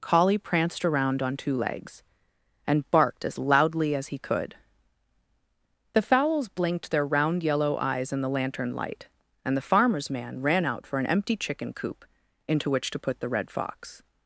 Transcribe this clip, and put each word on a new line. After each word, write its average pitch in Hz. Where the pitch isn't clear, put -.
Collie 190
pranced 170
around 135
on 135
two 139
legs -
and 147
barked 147
as -
loudly 147
as 135
he 139
could. -
The 214
fowls 285
blinked 175
their 147
round 151
yellow 147
eyes 131
in 139
the 131
lantern 131
light, -
and 135
the 131
farmer's 196
man 127
ran 165
out 123
for 135
an 131
empty 202
Chicken -
coop -
into 151
which 135
to 143
put -
the 123
Red 110
Fox. -